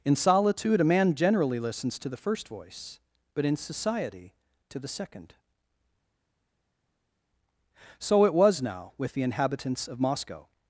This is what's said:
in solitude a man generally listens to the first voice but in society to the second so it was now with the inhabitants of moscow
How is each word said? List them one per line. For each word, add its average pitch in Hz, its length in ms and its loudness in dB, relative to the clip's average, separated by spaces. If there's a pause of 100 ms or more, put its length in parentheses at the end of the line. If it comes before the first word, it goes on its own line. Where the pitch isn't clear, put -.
in 143 120 4
solitude 202 640 2
a 160 100 4
man 185 220 4
generally 151 460 2
listens 117 400 -4
to 139 100 -8
the 127 80 -8
first - 320 -6
voice - 520 -16 (340)
but 143 120 -2
in 147 120 0
society 127 760 -6 (360)
to 139 100 -10
the 131 80 -10
second - 460 -12 (2750)
so 208 260 6
it 185 80 2
was 180 280 4
now 92 360 -6
with 131 160 -4
the 135 100 -2
inhabitants 131 640 -4
of 123 140 -10
moscow 131 460 -4 (220)